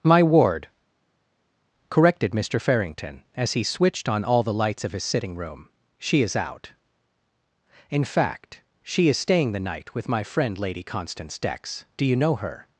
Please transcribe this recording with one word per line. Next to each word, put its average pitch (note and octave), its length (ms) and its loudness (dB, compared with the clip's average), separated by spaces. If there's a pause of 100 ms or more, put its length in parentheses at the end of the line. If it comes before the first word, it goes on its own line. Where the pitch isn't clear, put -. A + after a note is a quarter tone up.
"My E3+ 200 8
ward," C#3 440 4 (1200)
corrected D#3 440 4
Mister - 260 0
Farrington, F2 640 -2 (120)
as B2 180 -2
he A#2+ 100 0
switched - 460 -2
on G#2+ 160 -2
all A#2+ 180 4
the G#2+ 100 -2
lights G#2+ 300 -2
of G2+ 80 -4
his F2 140 -8
sitting F#2+ 320 -4
room, D#2+ 320 -12 (280)
"she - 240 0
is G#2 140 0
out - 380 -6 (1160)
in C#3+ 140 0
fact - 580 -2 (220)
she - 240 2
is C#3+ 100 4
staying D#3 360 2
the G2+ 80 -2
night E2+ 340 -8
with A#2+ 140 -6
my A2 160 0
friend A2+ 340 -2
Lady F#2 240 -6
Constance E2+ 560 -10
Dex - 460 -8 (100)
do C#3+ 100 -2
you B2+ 120 2
know D3 180 0
her?" F2 320 -10 (140)